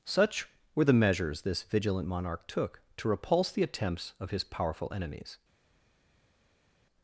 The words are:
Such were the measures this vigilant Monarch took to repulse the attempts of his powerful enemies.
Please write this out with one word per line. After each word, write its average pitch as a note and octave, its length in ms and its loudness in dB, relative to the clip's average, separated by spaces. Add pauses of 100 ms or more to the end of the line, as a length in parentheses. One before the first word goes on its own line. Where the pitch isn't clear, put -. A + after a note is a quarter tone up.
Such - 460 0 (260)
were D#3 100 4
the C#3 80 8
measures F#2 480 4
this F#2 220 -4
vigilant G2 440 0
Monarch F2+ 420 -4
took - 340 -4 (160)
to - 120 -2
repulse E3+ 420 0
the G3+ 120 -2
attempts - 560 -4
of G2 120 -8
his F#2+ 120 -4
powerful - 500 -6
enemies. E2 460 -10 (1700)